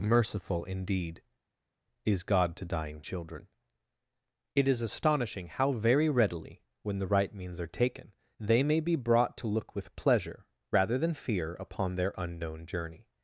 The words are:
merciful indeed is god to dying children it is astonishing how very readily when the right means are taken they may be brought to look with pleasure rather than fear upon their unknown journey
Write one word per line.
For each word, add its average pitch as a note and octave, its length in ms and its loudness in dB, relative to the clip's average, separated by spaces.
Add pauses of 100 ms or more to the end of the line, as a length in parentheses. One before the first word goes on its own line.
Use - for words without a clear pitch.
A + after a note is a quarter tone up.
merciful G#2+ 600 0
indeed F#2 580 -4 (840)
is G2 200 0
god F2+ 320 2
to F2+ 100 -8
dying D#2 360 -4
children E2+ 460 -8 (1080)
it C3+ 100 4
is B2 160 2
astonishing A#2 640 -2
how C3+ 240 0
very B2+ 380 4
readily G#2 540 0 (200)
when G2+ 160 -2
the F#2+ 80 -2
right G2 260 2
means F2+ 280 -8
are E2 80 -4
taken - 440 -2 (240)
they A2+ 280 2
may D3+ 160 2
be E3 160 0
brought A#2 400 2
to - 100 -6
look G#2+ 300 -2
with - 180 -6
pleasure G#2 540 0 (240)
rather G#2 260 2
than D#3+ 160 0
fear F2 460 -2
upon F#2 340 -4
their F2+ 220 0
unknown E2 480 -6
journey E2 440 -6 (140)